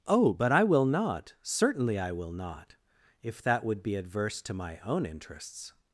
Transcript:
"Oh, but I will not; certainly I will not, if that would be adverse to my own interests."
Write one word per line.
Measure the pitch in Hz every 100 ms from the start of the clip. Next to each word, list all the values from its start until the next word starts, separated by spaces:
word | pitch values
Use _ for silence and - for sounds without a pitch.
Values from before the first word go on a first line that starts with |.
| -
"Oh, | 214 175
but | 87 123
I | 147
will | 214 147 135
not; | 156 220 85 - _
certainly | - - 247 196 123 101
I | 90
will | 87 85
not, | 87 90 85 - _ _ _ _ _
if | 117 -
that | 127 120
would | 113 101
be | 107 101
adverse | 90 101 104 -
to | -
my | 95 87 82
own | 113 170 104
interests." | 80 - 76 - - - _ _